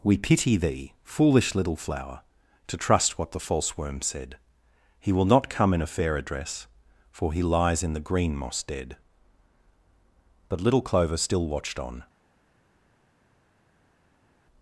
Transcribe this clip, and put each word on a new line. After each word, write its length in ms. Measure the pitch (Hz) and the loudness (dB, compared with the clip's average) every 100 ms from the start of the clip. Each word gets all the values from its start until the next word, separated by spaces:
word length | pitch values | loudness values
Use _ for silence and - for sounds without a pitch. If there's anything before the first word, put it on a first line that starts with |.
We 140 | 101 98 | 4 2
pity 400 | - 160 131 101 | 4 4 4 2
thee, 360 | 82 67 67 _ | 0 -4 -12 _
foolish 500 | - - 156 131 - | -12 2 6 6 4
little 220 | 98 90 | -2 -2
flower, 460 | 78 - 71 65 65 _ _ _ _ - | -4 -6 -8 -8 -14 _ _ _ _ -12
To 100 | - | -6
trust 420 | - 104 - - | 4 4 4 -2
what 140 | 82 | -6
the 60 | 87 | -8
false 380 | - 80 - - | -4 -2 -2 -6
worm 240 | 73 67 | -8 -6
said; 360 | - 73 64 - _ _ _ _ _ _ | -6 -8 -12 -16 _ _ _ _ _ _
He 120 | - | 0
will 160 | 92 95 | 2 6
not 200 | 131 - | 4 4
come 280 | - 101 | 0 2
in 60 | 87 | 2
a 40 | |
fairer 380 | 78 - 82 73 | -2 -2 -2 -2
dress, 420 | 67 69 69 - - _ _ _ _ | -4 -8 -8 -12 -16 _ _ _ _
For 200 | - 82 | -6 -4
he 120 | 80 | 0
lies 400 | 87 85 87 82 | 2 2 2 0
in 100 | 85 | -2
the 140 | 78 76 | -6 -2
green 280 | 90 85 | 0 0
moss 280 | 71 64 - | -2 -6 -8
dead." 340 | - 69 64 - _ _ _ _ _ _ _ _ _ _ _ _ _ _ _ | -8 -10 -10 -18 _ _ _ _ _ _ _ _ _ _ _ _ _ _ _
But 100 | 87 | 0
little 220 | 107 127 | 2 2
Clover 360 | - 92 82 82 | 2 2 2 0
still 280 | - 92 | 0 0
watched 320 | 82 73 - - | 0 -4 -6 -8
on 260 | 62 62 - _ _ _ _ _ _ _ _ _ _ _ _ _ _ _ _ _ _ _ _ _ _ _ _ _ | -10 -12 -16 _ _ _ _ _ _ _ _ _ _ _ _ _ _ _ _ _ _ _ _ _ _ _ _ _